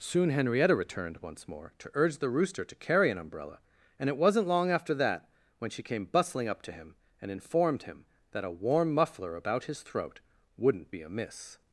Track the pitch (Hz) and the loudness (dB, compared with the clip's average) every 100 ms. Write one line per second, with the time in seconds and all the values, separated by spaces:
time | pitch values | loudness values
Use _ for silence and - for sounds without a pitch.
0 | - 175 175 139 131 120 180 131 87 - | 0 2 4 4 4 4 4 4 0 -4
1 | 85 80 82 76 - 76 - _ - 143 | -6 -8 -10 -12 -12 -12 -12 _ -6 0
2 | 165 143 135 127 185 - 90 - - 175 | 0 2 -2 0 0 -2 -10 -10 0 4
3 | 175 95 80 80 73 - _ _ _ _ | 4 0 -6 -10 -10 -14 _ _ _ _
4 | 135 139 180 214 180 175 180 170 - 139 | -2 4 4 4 2 2 4 0 0 2
5 | 127 87 _ _ _ _ 113 - - 113 | 2 0 _ _ _ _ -8 -8 -6 -6
6 | 90 175 170 131 117 95 - 82 80 - | 0 0 0 -2 -4 -4 -8 -14 -16 -20
7 | _ _ 98 95 - 165 170 131 - 73 | _ _ -10 -10 0 2 4 2 -6 -14
8 | - _ _ 107 92 87 107 156 165 151 | -18 _ _ -6 -6 -4 2 4 4 2
9 | 165 - 92 82 104 123 - 147 - 110 | 2 0 -8 -6 -2 -2 -4 -10 -6 -6
10 | 80 - _ _ _ - 120 98 78 85 | -6 -12 _ _ _ 2 2 2 -8 -12
11 | 78 104 101 - - - _ | -8 -8 -8 -10 -18 -20 _